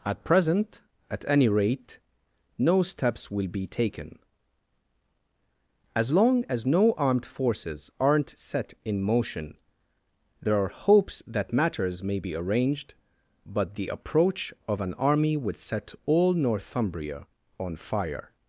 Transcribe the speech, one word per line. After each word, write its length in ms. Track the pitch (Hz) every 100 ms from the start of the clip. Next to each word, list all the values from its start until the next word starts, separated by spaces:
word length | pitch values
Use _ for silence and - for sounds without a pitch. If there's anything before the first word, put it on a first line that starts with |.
At 180 | 104 101
present, 580 | - 180 160 185 214 - _ _ _
at 160 | 101 -
any 200 | 143 120
rate, 520 | 104 104 127 - - _ _ _ _ _ -
no 240 | 139 190
steps 480 | 180 - 123 117 -
will 180 | 101 95
be 200 | 98 95
taken. 520 | - 113 - - - _ _ _ _ _ _ _ _ _ _ _ _ _ _ _ _ _
As 160 | 117 117
long 340 | 165 233 254 -
as 180 | 120
no 280 | 113 165 220
armed 320 | - 139 127
forces 680 | - - 131 107 82 76 - _
aren't 380 | 135 151 143 -
set 360 | - 139 - -
in 160 | 113 101
motion 540 | 98 120 117 87 78 - _ _ _ _ _ _ _ _
there 140 | 107
are 140 | 104 95
hopes 520 | - - 208 202 - -
that 260 | 110 98
matters 480 | 120 165 - 92 90
may 180 | 95 101
be 160 | 87
arranged, 600 | 80 90 113 131 143 - - _ _ _ _
but 300 | - 101 95
the 140 | 104 95
approach 600 | - - 151 180 185 - - -
of 140 | 101
an 140 | 95
army 420 | - 135 147 156 151
would 220 | 113 85
set 340 | - - - - -
all 260 | 160 180
Northumbria 960 | 175 131 104 - 127 104 82 76 71 - _ _ -
on 180 | 92 80
fire. 560 | - 107 85 71 - _